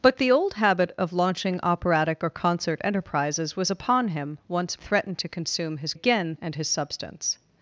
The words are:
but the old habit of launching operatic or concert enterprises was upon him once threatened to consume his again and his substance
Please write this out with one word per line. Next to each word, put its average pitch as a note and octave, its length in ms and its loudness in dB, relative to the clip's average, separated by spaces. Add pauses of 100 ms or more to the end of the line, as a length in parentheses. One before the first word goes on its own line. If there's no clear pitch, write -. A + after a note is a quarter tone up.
but C4 160 6
the B3+ 140 4
old F4 240 4
habit F#3+ 420 4
of F3+ 160 -2
launching F3+ 480 0
operatic D#3+ 600 2
or E3 60 0
concert E3+ 540 -2
enterprises D#3+ 720 -2
was F#3 140 -2
upon A#3+ 400 0
him D3+ 380 -4
once F3 320 -4
threatened - 420 0
to - 100 -8
consume D#3+ 480 -4
his D3+ 160 -6
again F#3 500 0
and D#3+ 140 -6
his D3+ 120 -4
substance - 720 -6 (240)